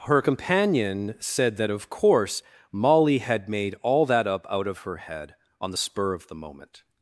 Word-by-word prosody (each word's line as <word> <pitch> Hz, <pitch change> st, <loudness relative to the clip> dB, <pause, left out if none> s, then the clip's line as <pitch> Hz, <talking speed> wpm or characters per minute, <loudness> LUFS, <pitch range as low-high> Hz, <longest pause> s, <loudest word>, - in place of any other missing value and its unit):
Her 145 Hz, -2 st, +4 dB
companion 130 Hz, -, 0 dB
said 120 Hz, -6 st, 0 dB
that 110 Hz, -2 st, -1 dB
of 105 Hz, 0 st, -6 dB
course -, -, +2 dB, 0.3 s
Molly 150 Hz, +7 st, +4 dB
had 110 Hz, -3 st, -3 dB
made 100 Hz, -2 st, -4 dB
all 140 Hz, +6 st, +3 dB
that 115 Hz, -5 st, +2 dB
up 95 Hz, 0 st, -3 dB
out 100 Hz, 0 st, -3 dB
of 95 Hz, -3 st, -6 dB
her -, -, -9 dB
head 75 Hz, -2 st, -13 dB, 0.2 s
on 95 Hz, 0 st, -6 dB
the 90 Hz, -, -8 dB
spur 95 Hz, +1 st, -2 dB
of 85 Hz, -, -13 dB
the -, -, -15 dB
moment. 75 Hz, -3 st, -18 dB
105 Hz, 190 wpm, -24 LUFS, 95-130 Hz, 0.3 s, Her